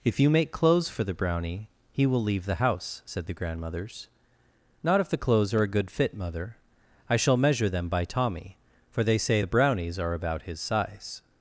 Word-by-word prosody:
"If 120 0 0
you 140 +1 +7
make 160 0 +3
clothes 165 +1 +4
for 110 - -3
the 100 -3 -4
brownie, 85 +3 -4 0.2
he 135 0 +3
will 125 -3 +1
leave 100 -3 -1
the 100 -1 -1
house," 120 -7 -1
said - - -7
the - - -5
grandmothers. 85 +4 -7 0.7
"Not 180 +5 +4
if 195 - -1
the - - 0
clothes 110 -5 +2
are 110 - +4
a 105 - +3
good 100 -2 -1
fit, - - 0
mother. 90 +2 -7 0.5
I 120 - +3
shall 130 +2 +4
measure 125 -5 +3
them 90 -2 -3
by 85 0 -1
Tommy, 95 -4 -3 0.3
for 115 - -1
they 110 0 +3
say 110 0 +2
the 100 -2 +1
brownies 95 -6 +2
are 85 -1 -2
about 80 -1 -4
his 85 -2 -9
size." 105 -2 -3
105 Hz, 205 wpm, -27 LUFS, 85-125 Hz, 0.7 s, you